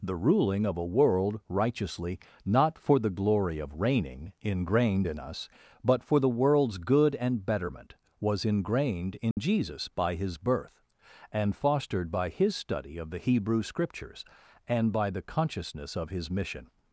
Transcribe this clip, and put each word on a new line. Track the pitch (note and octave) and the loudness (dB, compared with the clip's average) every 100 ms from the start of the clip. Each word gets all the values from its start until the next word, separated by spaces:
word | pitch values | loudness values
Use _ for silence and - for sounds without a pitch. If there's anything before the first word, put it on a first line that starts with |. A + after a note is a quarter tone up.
The | - | -4
ruling | F2+ G#2 G#3 A2 G2 | 0 2 4 2 2
of | G#2+ F2 | 0 -2
a | |
world | F2 G#2 C#3+ F#2 G2 G#2+ _ | -2 4 4 4 0 -4 _
righteously | F#2 A#2 - G2 - F2 F#2+ - - | 0 0 -2 -8 -6 -6 -8 -14 -8
not | F#2+ A#2 D#3 - | 2 4 4 0
for | - C#3 | 2 4
the | A2 | 4
glory | F2+ G2 G#2+ F#2 D#2 | 0 2 2 2 -2
of | D2 D2 | -6 -2
reigning, | A2 C3+ C#2+ B1+ E2 _ | 2 2 -2 -8 -14 _
ingrained | G#2+ F#2 E2+ A2 A#2+ G2 | -4 -2 2 2 4 2
in | F2+ D2+ | 0 -2
us, | C2+ E2+ - - - _ | -10 -12 -14 -20 -20 _
but | A#2+ B2 | 2 2
for | - D3 | 4 2
the | C3 | 2
world's | A#2 C3+ D3 C3 F#2 | 2 4 4 2 -2
good | E2+ C#3 D3+ C#3+ | 2 4 4 2
and | B2 A#2+ | -2 -2
betterment | F#2+ G#2+ E2 C2+ - - _ _ | -2 -2 -4 -8 -18 -20 _ _
was | G#2 G2+ | -2 0
ingrained | A2+ G#2 F#2+ A#2+ C#3+ F2+ F#2 F#2 | 0 0 0 0 0 -2 -6 -4
in | A2+ A2 | -4 -2
Jesus | C3 G#3+ G#2 - - | 0 0 -2 -8 -8
by | - F2 | -2 -2
His | F2 G2 E2 | 0 -4 -2
birth, | G#2 B2 - _ _ _ - - - | -2 -2 -2 _ _ _ -20 -20 -6
and | A2 G#2 | -2 0
fostered | - C#3+ D3 - G2 E2+ | 0 0 0 -2 -4 -2
by | F#2 F2+ | -2 -4
His | - G3+ | 0 0
study | - - E2 C#2+ E2 | 0 -6 -6 -6 -8
of | D#2+ | -8
the | F2 | -4
Hebrew | - B2 G#2 A2+ | 0 2 2 0
scriptures, | G#2+ - E3+ - - - - - - - - | -2 -4 -6 -6 -16 -16 -20 -20 -20 -20 -4
and | A#2+ A2+ | 0 2
by | G#2+ G2+ | 0 -2
the | F#2 | -4
consciousness | - - D#3+ - E2 D#2 C#2+ - | -4 -4 -2 -4 -8 -10 -8 -6
of | D#2+ | -4
His | F2+ D#2+ | -6 -4
mission. | F#2 F#2+ C2+ B1 _ _ | -4 -4 -8 -14 _ _